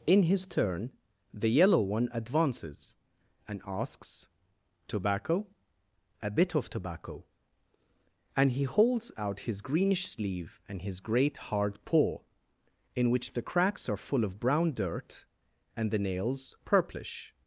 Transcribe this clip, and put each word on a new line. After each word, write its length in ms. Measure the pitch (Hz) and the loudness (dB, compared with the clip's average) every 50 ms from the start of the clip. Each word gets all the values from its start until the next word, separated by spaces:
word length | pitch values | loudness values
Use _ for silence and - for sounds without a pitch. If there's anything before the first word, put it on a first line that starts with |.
| _ | _
In 160 | - 185 208 180 | 6 6 6 6
his 220 | 160 196 185 - | 4 2 0 0
turn 460 | - - 160 120 95 87 87 107 131 - _ _ _ _ _ _ _ - | -2 0 0 0 0 0 -4 -6 -8 -10 _ _ _ _ _ _ _ -6
the 160 | 104 107 113 | 0 0 4
yellow 320 | 113 139 180 208 196 131 | 6 6 6 6 6 4
one 280 | 101 95 104 113 120 117 | 4 2 2 0 0 0
advances 840 | - 120 113 117 127 156 165 143 - - - 78 73 - - - - _ _ _ _ _ _ _ _ _ _ | -2 -6 -6 0 0 2 2 2 0 -4 -8 -10 -10 -10 -12 -12 -14 _ _ _ _ _ _ _ _ _ _
and 140 | - 107 95 - | -8 -8 -8 -6
asks, 600 | 98 95 95 117 - - _ - - - - - _ _ _ _ _ _ _ _ _ _ _ _ | -6 -4 -4 -4 -4 -6 _ -10 -10 -10 -10 -12 _ _ _ _ _ _ _ _ _ _ _ _
"Tobacco? 600 | - - 101 90 101 101 101 - - 165 196 214 - _ _ _ _ _ _ _ _ _ _ _ _ _ _ | -6 -4 0 0 0 0 0 0 0 -2 -2 -2 -6 _ _ _ _ _ _ _ _ _ _ _ _ _ _
A 100 | - 104 | -6 -2
bit 240 | 104 127 180 180 - | 2 2 0 2 2
of 160 | 147 117 - | -2 -2 -2
tobacco?" 560 | - 113 87 87 82 80 - - 76 85 - _ _ _ _ _ _ _ _ _ _ _ _ _ _ _ _ _ _ _ _ _ _ | -8 -6 -6 -6 -8 -8 -10 -12 -12 -12 -14 _ _ _ _ _ _ _ _ _ _ _ _ _ _ _ _ _ _ _ _ _ _
And 160 | 135 139 135 | 2 4 4
he 120 | 123 135 139 | 4 0 -2
holds 480 | 127 - - 226 240 254 233 - - - | 2 4 4 6 6 4 0 -4 -6 -6
out 220 | - 107 101 101 - | -4 -4 -4 -4 -2
his 220 | - - 104 98 | -4 -4 -4 -4
greenish 460 | - - 139 170 196 196 196 - - - | -2 0 0 2 4 4 2 0 0 -6
sleeve 520 | - - 104 98 95 90 85 - - _ _ - | -4 -4 -4 -2 -2 -4 -6 -8 -12 _ _ -10
and 140 | 104 90 | -8 -6
his 180 | 85 107 92 90 | -4 -6 -6 -6
great 380 | - 107 110 123 139 147 - - | -4 0 2 2 2 2 -2 -6
hard 460 | - - 110 101 101 104 98 - _ | -8 -2 0 0 0 0 -2 -6 _
paw, 360 | - - 160 127 92 76 - _ _ _ _ _ _ _ _ _ _ _ _ _ _ _ | 0 2 2 2 2 -2 -6 _ _ _ _ _ _ _ _ _ _ _ _ _ _ _
in 160 | 127 123 120 | 0 2 2
which 240 | 123 123 - - _ | 2 0 -2 -2 _
the 80 | - | -4
cracks 480 | - - - 175 180 202 202 - - - | -6 0 0 2 2 2 0 -2 -4 -4
are 60 | 107 | -4
full 280 | - - - 143 127 110 | -4 -2 -2 0 0 0
of 140 | 98 92 104 | 0 -2 -2
brown 340 | - 123 143 160 175 170 | 0 0 2 2 2 0
dirt, 540 | 127 110 98 85 85 123 - - - - - _ _ _ _ _ _ _ _ _ _ | 0 -2 -2 -2 -4 -6 -8 -12 -16 -16 -16 _ _ _ _ _ _ _ _ _ _
and 140 | 113 110 107 | -4 -2 0
the 80 | 104 101 | 0 0
nails 560 | 101 95 92 92 98 120 135 131 - - - _ _ | 0 0 0 0 0 -2 -2 -4 -8 -12 -14 _ _
purplish. 680 | - 202 190 170 - - - - - - - - - _ _ _ | 2 2 2 2 2 -8 -10 -10 -8 -12 -12 -14 -16 _ _ _